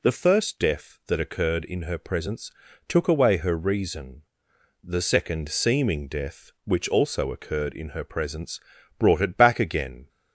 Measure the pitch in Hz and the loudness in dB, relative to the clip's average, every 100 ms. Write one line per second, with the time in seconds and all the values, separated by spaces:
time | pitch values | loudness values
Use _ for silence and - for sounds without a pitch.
0 | 123 - 180 208 - - 82 73 - - | 0 2 2 4 0 0 0 0 -8 -20
1 | - 82 78 - 82 82 - 90 82 85 | -4 -4 -2 -2 0 0 -4 -8 -6 -8
2 | - 87 82 113 - _ - - - 170 | -4 -4 -4 -10 -12 _ -20 -20 -2 0
3 | - 151 123 92 87 85 90 101 90 78 | 2 4 4 4 0 -2 -2 -2 -4 -8
4 | 67 65 _ _ _ _ _ _ 87 90 | -14 -18 _ _ _ _ _ _ -4 -2
5 | - 107 - 80 73 - 120 139 123 76 | 2 0 0 -6 -4 -2 0 2 0 -2
6 | 71 73 69 - - _ - 90 - 104 | -4 -6 -8 -10 -20 _ -2 -2 2 2
7 | 147 - 67 65 - 76 73 - 78 80 | 2 -2 -4 -6 -6 -4 -4 -6 -10 -10
8 | 71 82 76 78 82 - _ - _ _ | -8 -6 -6 -8 -10 -12 _ -20 _ _
9 | 107 82 95 - 120 120 95 82 65 62 | 4 4 2 6 6 6 -2 -2 -4 -10
10 | 65 _ _ | -20 _ _